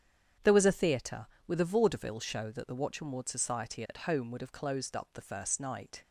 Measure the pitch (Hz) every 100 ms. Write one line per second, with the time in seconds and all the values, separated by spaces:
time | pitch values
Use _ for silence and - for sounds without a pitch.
0 | _ _ _ _ 202 202 196 - 175 127
1 | - 113 110 _ - 170 170 214 214 -
2 | 117 110 - 113 110 117 117 123 143 -
3 | 156 127 127 123 - 120 113 - 113 -
4 | - 151 117 120 131 - 143 135 123 110
5 | - - - 98 98 - 135 110 101 -
6 | _